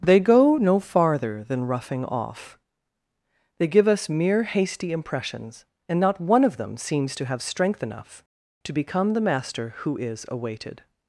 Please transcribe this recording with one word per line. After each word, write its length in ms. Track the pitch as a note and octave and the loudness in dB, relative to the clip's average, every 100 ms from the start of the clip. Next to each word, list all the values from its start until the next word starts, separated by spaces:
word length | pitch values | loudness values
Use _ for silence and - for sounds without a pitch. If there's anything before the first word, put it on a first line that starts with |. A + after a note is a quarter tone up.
They 180 | E3 F#3+ | 6 6
go 380 | F#3+ A#3+ C#4+ D4+ | 8 6 6 6
no 240 | F#3+ G3 | 4 2
farther 640 | - F3+ E3 D3 A#2 G#2+ | 2 2 4 2 -2 -6
than 220 | G#2+ B2+ B2 | -4 -4 -2
roughing 400 | B2 - C3 B2+ | -4 -4 -6 -4
off, 520 | A#2+ A2+ A2+ - - _ _ _ _ _ _ _ _ _ _ | -4 -6 -10 -20 -20 _ _ _ _ _ _ _ _ _ _
they 80 | E3 | 2
give 220 | F#3 G#3 | 4 4
us 180 | G#3 - | 0 0
mere 360 | D#3 F3 G#3+ | 0 2 0
hasty 480 | A3+ G#3 F#3+ - F3 | 0 0 -2 -4 -6
impressions, 720 | E3 - C3+ - A#2 A2+ - _ _ - | -6 -6 -6 -6 -10 -14 -18 _ _ -4
and 100 | E3+ | 0
not 200 | F#3+ G3 | 0 0
one 260 | E3+ A#3+ C4+ | 2 4 4
of 100 | C3 | 0
them 220 | G#2 A2+ | -10 -10
seems 360 | - D3+ C3+ - | -4 -2 -2 -6
to 100 | C3 | -6
have 160 | B2 | -6
strength 420 | - - F#3 G3+ | -8 -2 -2 -2
enough 400 | A2+ A2 - - _ _ _ _ | -8 -10 -16 -20 _ _ _ _
to 80 | - | -6
become 400 | D3 D3 F#3 G3+ | -6 -2 -2 0
the 80 | A3 | 0
master 540 | G#3+ C3+ - - A2+ - | 0 -2 -4 -8 -8 -6
who 180 | D#3 C#3 | -6 -4
is 280 | A#2+ A2 - | -6 -8 -10
awaited. 520 | B2 A2+ A2 - - _ _ | -8 -8 -8 -12 -16 _ _